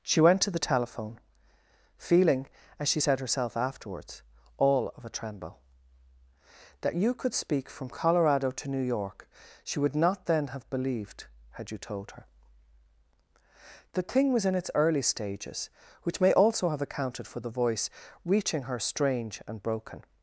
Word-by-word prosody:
She 160 Hz, -, +4 dB
went 175 Hz, +4 st, +8 dB
to 205 Hz, -, +1 dB
the 170 Hz, -3 st, -1 dB
telephone, 120 Hz, -4 st, -2 dB, 0.8 s
feeling, 165 Hz, -7 st, +4 dB, 0.3 s
as 150 Hz, -1 st, +1 dB
she 155 Hz, -, +3 dB
said 140 Hz, -3 st, +3 dB
herself 125 Hz, -2 st, -1 dB
afterwards, 115 Hz, -6 st, -5 dB, 0.3 s
all 140 Hz, -1 st, +3 dB
of 130 Hz, -, -16 dB
a -, -, -8 dB
tremble. 110 Hz, -3 st, -8 dB, 1.2 s
That -, -, -1 dB
you 215 Hz, +8 st, +2 dB
could 255 Hz, 0 st, -3 dB
speak 140 Hz, -4 st, -1 dB
from 130 Hz, -3 st, -9 dB
Colorado 150 Hz, -4 st, +3 dB
to 140 Hz, +2 st, -8 dB
New 135 Hz, -1 st, -1 dB
York 115 Hz, -6 st, -4 dB, 0.4 s
she -, -, -3 dB
would 145 Hz, +1 st, +1 dB
not 185 Hz, +4 st, +2 dB
then 155 Hz, -4 st, +1 dB
have 130 Hz, 0 st, -11 dB
believed 130 Hz, -6 st, -4 dB, 0.2 s
had -, -, -11 dB
you -, -, -6 dB
told 100 Hz, -1 st, -8 dB
her. -, -, -18 dB, 1.7 s
The 185 Hz, -, +1 dB
thing 265 Hz, +9 st, +2 dB
was 235 Hz, -5 st, +2 dB
in 190 Hz, -1 st, +2 dB
its 180 Hz, -, -2 dB
early 155 Hz, -1 st, +4 dB
stages, 100 Hz, -5 st, -2 dB, 0.3 s
which 170 Hz, +3 st, -3 dB
may 185 Hz, -, +7 dB
also 200 Hz, -3 st, +5 dB
have 150 Hz, -2 st, -3 dB
accounted 135 Hz, -3 st, -4 dB
for 120 Hz, -, -9 dB
the 120 Hz, -, -6 dB
voice 120 Hz, -2 st, 0 dB, 0.4 s
reaching 180 Hz, -6 st, +1 dB
her 125 Hz, -1 st, -5 dB
strange 120 Hz, -1 st, -1 dB
and 110 Hz, -1 st, -9 dB
broken. 110 Hz, +1 st, -6 dB
135 Hz, 160 wpm, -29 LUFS, 120-170 Hz, 1.7 s, went